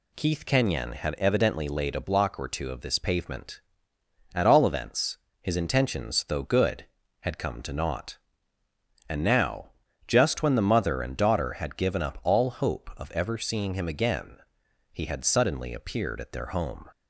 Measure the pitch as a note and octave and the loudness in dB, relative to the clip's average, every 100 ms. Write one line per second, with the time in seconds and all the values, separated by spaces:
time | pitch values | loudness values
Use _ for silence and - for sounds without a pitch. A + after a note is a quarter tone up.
0 | _ - D3+ D3+ - C3+ A2+ D2+ A#1 - | _ -2 -2 -2 2 2 4 2 -2 -4
1 | D#2 - F#2+ G2 A2 - D2 D2 C#2+ C#2 | -4 2 2 4 2 2 -2 -2 -2 -4
2 | C2+ F#2+ G2+ - C2+ - C2+ C2 C#2+ - | 0 2 2 -2 -8 -6 -6 -6 -6 -4
3 | - F2+ - B1 - - _ _ _ _ | 0 0 -2 -10 -10 -18 _ _ _ _
4 | _ _ _ F2+ F#2 D3 A2 C2+ A1 - | _ _ _ 2 6 6 6 0 -6 -6
5 | - - _ _ - F2 E2+ C3 C3+ C2+ | -6 -8 _ _ -2 -2 2 2 2 -2
6 | A1+ - - D2 C2+ B2 G#2 - - _ | -4 -4 -2 -4 0 2 2 -2 -16 _
7 | _ _ E2+ D#2 D2 A#1 - C#2+ E2 C2 | _ _ -6 -4 -6 -6 -6 -2 -2 -2
8 | - - _ _ _ _ _ _ _ _ | -10 -20 _ _ _ _ _ _ _ _
9 | - D2+ E2+ B2 C#2 G#1 - _ _ _ | -8 -2 2 2 2 -4 -14 _ _ _
10 | - A#2 D3 - D3+ B2+ G2+ A2+ F2+ C2 | 2 4 4 2 2 4 6 4 4 -2
11 | B1 C2 G#2 G#2 B1+ - D#2 - F#2 F#2 | -4 0 2 2 0 -4 -8 -2 -2 0
12 | D2 - - G#2 B2+ - C3 - - - | -4 -2 2 4 2 0 -2 -2 -8 -12
13 | - E2 F#2 A2+ - A2 G2+ F#2+ E2+ D2+ | -6 -2 -2 -4 -4 -2 -2 -2 -4 0
14 | A#2+ D2 G1+ - _ _ _ _ _ - | 0 0 -6 -20 _ _ _ _ _ -8
15 | D2+ C2+ C2 B2 F2+ C#2 B1 A#1 - A#2+ | -6 -2 0 2 2 0 -6 -8 -6 -4
16 | D#2 A1 - B1 A#1 F2 D2 A1 - _ | -2 -4 -8 -8 -4 -2 -2 -6 -16 _